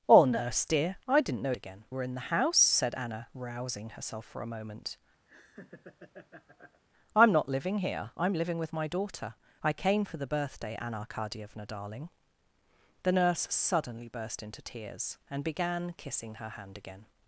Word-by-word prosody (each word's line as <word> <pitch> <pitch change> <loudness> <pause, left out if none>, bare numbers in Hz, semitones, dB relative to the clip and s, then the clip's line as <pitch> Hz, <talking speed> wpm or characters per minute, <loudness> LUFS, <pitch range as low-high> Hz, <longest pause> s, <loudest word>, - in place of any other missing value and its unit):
"Oh, 160 - +13
nurse 120 -2 +1
dear, 160 +4 +1
I 285 +4 +7
didn't - - -4
know 135 - 0
again 95 +3 -14
were 130 0 -4
in 125 0 -4
the 130 +6 -6
house," 320 - +4
said 125 -1 +8
Anna, 115 -2 -6
rousing 120 -3 -6
herself 110 +1 -8
for - - -10
a 115 - -6
moment. 110 -2 -8 2.2
"I'm 225 0 +10
not 155 -4 +4
living 160 +10 -1
here, 190 -2 -3
I'm 185 +3 +2
living 165 0 -1
with 160 -1 -4
my 155 -1 -2
daughter. 175 - -5 0.3
I 155 - +2
came 200 +5 +2
for 165 -5 -9
the 140 - -4
birthday, 135 -5 -4
Anna 110 -3 -6
Arkadyevna, 105 -1 -8
darling!" 110 +9 -9 0.9
The 185 - +4
nurse 180 -2 +4
suddenly 120 -9 +1
burst 110 -2 -7
into 105 0 -11
tears, 110 -4 -7
and 140 0 -4
began 175 +2 -2
kissing 115 -8 -6
her 110 -1 -9
hand 100 -1 -12
again. 95 +1 -14
130 Hz, 165 wpm, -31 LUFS, 110-170 Hz, 2.2 s, Oh